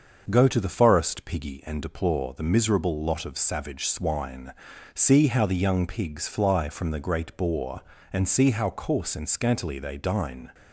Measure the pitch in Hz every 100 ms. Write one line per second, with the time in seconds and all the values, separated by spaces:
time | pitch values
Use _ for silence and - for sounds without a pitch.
0 | - - - 110 131 117 92 - 120 92
1 | - - - 82 73 69 - 78 - -
2 | 90 73 65 67 80 104 110 101 85 78
3 | 78 78 - 67 - 78 71 67 - -
4 | 85 76 67 65 65 - - - - -
5 | - 139 147 117 101 92 95 92 87 -
6 | 85 76 - - 98 92 76 - 85 76
7 | 80 82 78 - 87 80 65 65 - -
8 | - 95 95 - 135 110 104 - - 139
9 | 85 76 78 - 120 120 85 67 71 71
10 | 90 101 73 65 60 - -